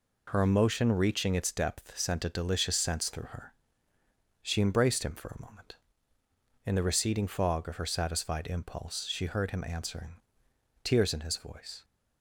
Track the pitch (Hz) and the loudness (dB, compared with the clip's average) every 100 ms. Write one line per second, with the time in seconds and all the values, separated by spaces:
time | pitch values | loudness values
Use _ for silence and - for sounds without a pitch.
0 | _ _ - 101 95 98 113 - 120 98 | _ _ -2 4 6 6 6 4 4 6
1 | 98 - 98 90 - - 78 - - - | 4 4 2 2 0 0 -2 -2 -14 -6
2 | - 85 85 87 87 92 - - - 80 | -2 0 -2 -2 0 0 2 0 0 -2
3 | - - - - - _ _ _ _ _ | -4 -6 -10 -14 -16 _ _ _ _ _
4 | _ _ _ _ - - 101 107 127 - | _ _ _ _ -2 2 4 4 2 2
5 | - - - - - 104 - - _ _ | -4 -8 -12 -14 -16 -18 -20 -20 _ _
6 | _ _ _ _ _ _ - 95 90 - | _ _ _ _ _ _ 0 2 2 2
7 | 110 107 98 - 92 82 82 - 85 - | 0 0 0 2 2 2 -4 -6 -4 -2
8 | 85 82 - 80 80 87 - - - - | -2 -2 -4 -4 -2 -4 -4 -10 -8 -8
9 | - - 90 107 98 92 - 85 - 85 | -6 -4 -2 -2 -2 -2 -4 -6 -6 -8
10 | 80 85 _ _ _ _ _ _ - 123 | -12 -16 _ _ _ _ _ _ 2 4
11 | 95 78 80 - - - - - _ _ | 4 0 -6 -8 -8 -16 -16 -18 _ _
12 | _ _ | _ _